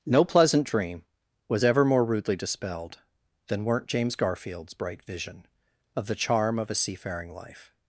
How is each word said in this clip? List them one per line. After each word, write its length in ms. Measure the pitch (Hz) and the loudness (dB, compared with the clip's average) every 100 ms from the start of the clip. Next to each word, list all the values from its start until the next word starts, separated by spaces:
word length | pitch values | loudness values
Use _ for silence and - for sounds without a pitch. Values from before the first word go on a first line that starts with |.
No 200 | - 127 | 4 4
pleasant 400 | 175 175 160 147 | 6 6 6 4
dream 380 | 147 110 90 87 _ _ _ _ _ | 2 -2 -2 -8 _ _ _ _ _
was 160 | 110 | 2
ever 220 | 120 123 | 4 6
more 220 | 139 131 117 | 4 4 2
rudely 300 | 110 101 95 | 0 -2 -4
dispelled 640 | 98 - 98 85 85 - _ _ _ _ - | -4 -8 -8 -8 -10 -16 _ _ _ _ -6
than 180 | 104 110 | -4 0
weren't 200 | 120 - | -2 -2
James 300 | 123 120 - | -4 -2 -2
Garfield's 560 | 98 87 98 87 80 | -2 -2 -8 -12 -14
bright 320 | - 92 - | -10 -8 -8
vision 420 | - 90 - 98 - _ _ _ _ | -12 -10 -10 -14 -20 _ _ _ _
of 120 | - 104 | -10 -6
the 100 | 104 | -6
charm 420 | - 113 110 113 | 0 2 2 -2
of 120 | 107 | -4
a 40 | |
seafaring 600 | 104 - 92 98 87 85 | -4 -6 -8 -10 -10 -10
life. 400 | 90 87 - - _ | -14 -16 -20 -20 _